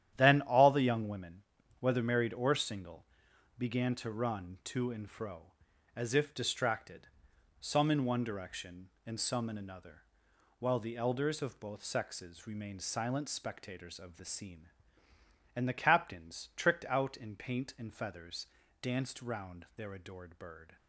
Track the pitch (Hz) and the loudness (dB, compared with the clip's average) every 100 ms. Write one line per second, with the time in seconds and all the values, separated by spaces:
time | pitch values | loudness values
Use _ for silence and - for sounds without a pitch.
0 | _ - 131 143 - 123 139 139 127 113 | _ 8 8 10 6 10 10 10 4 2
1 | 104 101 87 90 _ _ _ - 127 123 | 0 -6 -8 -16 _ _ _ 0 2 2
2 | 117 120 117 104 127 143 - 104 87 80 | 4 4 2 2 2 2 0 -6 -10 -14
3 | _ _ _ _ _ - 123 123 123 120 | _ _ _ _ _ -6 -2 0 0 0
4 | 117 107 120 104 90 92 - 131 123 113 | -4 -2 -2 -2 -8 -12 -6 -2 -2 -4
5 | 101 - 110 85 82 _ _ _ _ - | -10 -8 -8 -10 -16 _ _ _ _ -6
6 | 120 135 147 - 120 - 123 110 - 82 | 0 2 0 -4 -4 0 0 0 -6 -20
7 | - - - _ _ _ - 147 151 151 | -20 -20 -20 _ _ _ 0 2 4 4
8 | 127 120 117 101 90 - 92 90 92 _ | 4 2 0 -4 -8 -10 -12 -14 -18 _
9 | - 113 - 123 113 107 98 92 85 76 | -8 -6 -2 -2 -2 -6 -8 -12 -16 -20
10 | _ _ _ _ _ _ 123 123 107 117 | _ _ _ _ _ _ 0 2 0 0
11 | 120 123 147 151 135 - 104 104 - 123 | 0 2 -2 -2 -6 -6 -10 -10 -2 -2
12 | - - 90 87 - 107 104 95 - 120 | -2 -10 -12 -14 -10 -8 -8 -8 -6 -2
13 | 117 135 147 - 117 - - 90 87 - | 0 -2 -4 -8 -8 -10 -14 -14 -14 -14
14 | 90 85 92 - 101 85 80 _ _ _ | -16 -14 -12 -10 -10 -16 -20 _ _ _
15 | _ - - _ _ 123 127 123 - 170 | _ -20 -20 _ _ -2 -2 2 6 6
16 | - 87 82 - - - - 170 - 127 | 4 -12 -12 -14 -14 2 2 2 0 0
17 | 135 - 110 101 - 123 135 - 113 - | 0 -4 -12 -10 -4 -4 -4 -10 -12 -6
18 | 110 87 85 - - _ _ _ 127 127 | -8 -8 -12 -12 -12 _ _ _ -2 -2
19 | 131 - 120 110 95 87 - - 104 98 | -2 -8 -6 -6 -6 -12 -14 -12 -10 -10
20 | 90 92 90 - 87 80 82 87 | -12 -14 -14 -14 -14 -14 -18 -20